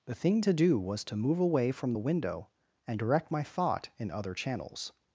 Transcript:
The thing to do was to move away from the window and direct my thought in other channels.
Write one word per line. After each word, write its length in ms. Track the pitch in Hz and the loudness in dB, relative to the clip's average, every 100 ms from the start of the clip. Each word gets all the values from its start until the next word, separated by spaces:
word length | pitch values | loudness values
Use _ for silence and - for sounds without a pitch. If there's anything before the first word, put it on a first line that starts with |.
The 100 | - | -8
thing 260 | 117 165 220 | 0 2 4
to 120 | 196 | 4
do 260 | 160 175 123 | 4 4 4
was 240 | 90 104 | 0 -4
to 100 | - | -4
move 240 | 107 123 170 | -2 0 2
away 320 | 180 147 123 | 2 4 2
from 220 | 131 127 | 0 -2
the 80 | 110 | -2
window 500 | 117 170 98 85 104 _ _ _ - | 0 -2 -2 -6 -10 _ _ _ -8
and 100 | 107 | -2
direct 360 | 113 151 - | 2 2 2
my 120 | 151 | -4
thought 460 | 147 - 175 92 - - | -4 -2 0 0 -6 -8
in 120 | 107 | -6
other 240 | 87 98 | -6 -6
channels. 580 | 92 131 117 - - - _ _ | -6 -4 -4 -6 -10 -12 _ _